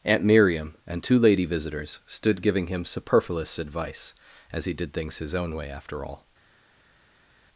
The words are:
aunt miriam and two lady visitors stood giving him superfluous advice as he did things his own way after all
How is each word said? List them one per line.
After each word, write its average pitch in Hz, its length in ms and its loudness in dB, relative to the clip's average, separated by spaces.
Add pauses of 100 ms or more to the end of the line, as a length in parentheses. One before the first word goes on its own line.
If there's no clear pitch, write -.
aunt 104 200 2
miriam 92 520 4 (120)
and 87 160 -6
two 127 160 4
lady 101 260 6
visitors 76 640 -6
stood 101 340 0
giving 95 280 0
him 90 160 -4
superfluous - 760 0
advice 80 560 -8 (380)
as 82 120 -4
he 90 80 -2
did 80 200 -6
things 78 240 -6
his 80 180 -6
own 85 200 -4
way 76 140 -8
after 71 360 -10
all - 240 -14 (1300)